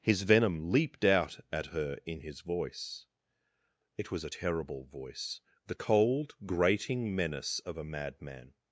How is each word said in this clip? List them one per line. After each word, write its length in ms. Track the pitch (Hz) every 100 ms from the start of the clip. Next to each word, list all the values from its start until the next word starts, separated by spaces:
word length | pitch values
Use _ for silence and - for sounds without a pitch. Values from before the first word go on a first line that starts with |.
His 220 | - 98
venom 480 | 98 110 110 80 82
leaped 340 | 120 160 -
out 340 | 98 95 78 - _
at 160 | 80 76
her 320 | 80 73 69
in 160 | - 80
his 220 | 78 73
voice. 640 | 82 87 69 - - - _ _ _ _ _ _ _ _ _ -
It 140 | 101
was 120 | 87
a 60 | 78
terrible 580 | - 90 82 71 69
voice, 560 | 65 71 65 - - - _ _ -
the 80 |
cold, 640 | 95 - 107 113 135 151 -
grating 720 | 95 87 87 104 - 123 113
menace 440 | 95 85 71 - -
of 180 | 90 80
a 60 |
madman. 720 | 78 76 71 - 71 65 64 _ _